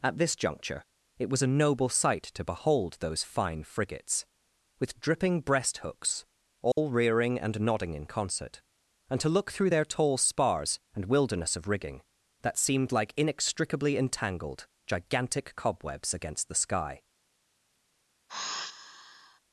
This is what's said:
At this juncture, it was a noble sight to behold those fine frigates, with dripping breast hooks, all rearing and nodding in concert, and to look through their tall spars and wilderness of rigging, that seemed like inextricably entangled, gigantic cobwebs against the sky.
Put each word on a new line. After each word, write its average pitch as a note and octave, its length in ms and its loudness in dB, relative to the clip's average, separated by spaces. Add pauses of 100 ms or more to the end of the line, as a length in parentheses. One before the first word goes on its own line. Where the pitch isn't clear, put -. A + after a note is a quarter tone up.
At C3 140 0
this E3 180 2
juncture, - 480 -2 (360)
it A#2+ 100 0
was C3 140 2
a C3 40 4
noble C3+ 400 4
sight A#2+ 360 2 (100)
to - 100 -6
behold F#2+ 560 0
those D#2+ 240 -2
fine E2 400 -2
frigates, - 640 -4 (540)
with - 200 -4
dripping F3 420 0
breast C3+ 380 0
hooks, - 460 -6 (380)
all C#3+ 260 2
rearing A#2+ 500 2
and G#2+ 200 -2
nodding G#2 340 0
in D2+ 140 -8
concert, - 560 -6 (480)
and C3 80 -2
to D#3 100 0
look F#3 220 2
through G3 180 2
their D#3 180 4
tall D3 300 2
spars G2 640 2 (160)
and F#2+ 100 -4
wilderness A2 520 2
of E2 100 -6
rigging, D#2+ 340 -4 (420)
that - 140 -2
seemed C3 360 2
like G#2+ 240 2
inextricably D3 800 0
entangled, F#2 680 -2 (200)
gigantic B2 680 -2
cobwebs D#2 580 -4
against D#2 340 -6
the E2 80 -8
sky. D2+ 460 -2 (2500)